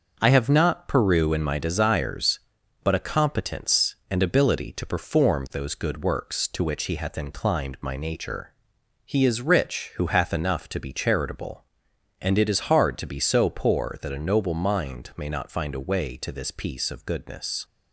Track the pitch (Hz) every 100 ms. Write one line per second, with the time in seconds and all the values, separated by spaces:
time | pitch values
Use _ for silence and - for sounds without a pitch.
0 | _ _ 113 131 117 147 175 - - 135
1 | 98 87 78 78 76 73 82 87 110 98
2 | 58 - - - _ _ _ _ - 92
3 | - - 151 - - - - - - -
4 | _ 92 90 135 139 80 58 - - 87
5 | - 156 127 73 67 73 71 - 80 71
6 | 87 76 - - - - 80 73 - 78
7 | 76 - 71 - 107 85 67 65 67 67
8 | 80 - - - - _ _ _ _ _
9 | _ 139 131 113 131 170 - - - -
10 | 85 90 85 80 87 80 - 82 69 -
11 | - 95 69 - - - _ _ _ _
12 | _ _ 95 98 107 95 - 160 87 -
13 | 73 71 - 123 95 - 123 80 60 -
14 | 73 69 80 107 92 82 95 101 71 62
15 | - - 73 73 - - 73 67 67 95
16 | 71 64 - 67 67 - 87 65 - 67
17 | - 80 - - - - - _ _